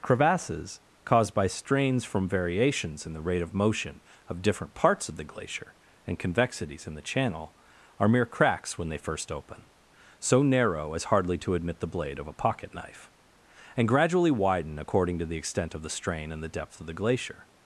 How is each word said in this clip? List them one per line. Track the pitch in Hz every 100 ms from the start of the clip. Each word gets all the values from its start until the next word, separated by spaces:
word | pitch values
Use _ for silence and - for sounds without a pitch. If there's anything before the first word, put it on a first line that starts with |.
Crevasses, | - 123 147 180 - 82 82 - _ _
caused | - 120 104
by | 104
strains | 95 - - 139 135 127
from | - 101 92
variations | 95 87 90 135 143 85 73
in | 82
the | 80
rate | 80 90
of | 82
motion | 95 107 110 - - _ - -
of | 87
different | 101 - 82
parts | - 165 202 -
of |
the | 80
glacier | 76 - - - - _ _ _ -
and | 90
convexities | 92 87 92 - 76 71 -
in |
the | 76
channel, | - 131 131 80 78 _ - - - -
are | 104
mere | 123
cracks | 117 - 147 87 - -
when | 80
they | 78
first | - 78 -
open, | 76 - - - _ _ _ - -
so | - 127
narrow | 143 127 117 80 76
as | 82
hardly | - 101 90 87
to | -
admit | 87 85 82
the | 82
blade | 90 71 69
of | 73
a |
pocket | - 113 - 101
knife, | 85 - - - _ _ _ _ - - -
and | 113
gradually | 135 165 180 170
widen | 123 95 92 78 76
according | 76 101 90 87
to |
the | 82 82
extent | - - 85
of | 80
the | 78
strain | - - 80 78
and | 78
the | 80
depth | 80 76 -
of | 80
the |
glacier. | 82 107 127 - - - _